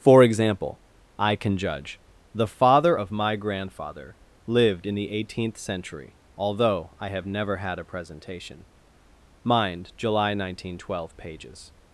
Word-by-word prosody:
For 130 -1 +11
example, 110 -3 +2 0.4
I 105 0 +3
can 100 -1 -2
judge" 95 -2 -6 0.3
the 115 0 +1
father 140 - +6
of 105 0 -5
my 105 0 0
grandfather 100 -2 -8 0.3
lived 115 -6 +3
in 100 0 -3
the 100 0 -4
eighteenth 110 +1 -4
century," 95 -4 -9 0.2
although 100 -3 0
I 100 - -6
have 95 -1 -6
never 100 0 -3
had 90 -2 -6
a 85 - -9
presentation 85 +1 -13 0.8
Mind, 100 -7 +1
July, 105 -2 +1
nineteen 95 -2 -7
twelve, 80 -1 -8
pages. 80 -2 -16
100 Hz, 135 wpm, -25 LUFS, 95-110 Hz, 0.8 s, For